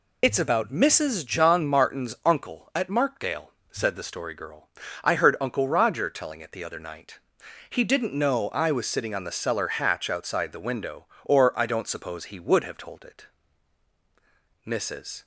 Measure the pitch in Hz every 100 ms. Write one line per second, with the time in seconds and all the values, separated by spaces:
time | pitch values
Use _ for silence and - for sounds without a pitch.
0 | _ _ 127 - 151 117 104 139 294 -
1 | 294 214 135 165 160 175 147 143 131 135
2 | 123 - 165 160 - 82 - 165 - 208
3 | 269 _ 92 78 73 _ _ - 110 95
4 | - 90 85 80 78 78 _ - - -
5 | - 165 160 - 135 - 135 165 220 131
6 | 87 - 80 78 78 90 85 82 80 78
7 | - - _ _ - - - - 208 262
8 | 233 143 143 123 101 131 165 135 110 139
9 | 113 101 87 - 135 110 90 - 135 87
10 | - 87 - 98 85 85 107 120 90 76
11 | _ - - 139 127 - 117 113 107 -
12 | 92 87 - 95 95 180 85 85 - 82
13 | - - - _ _ _ _ _ _ _
14 | _ _ _ _ _ _ - 113 - 71
15 | - -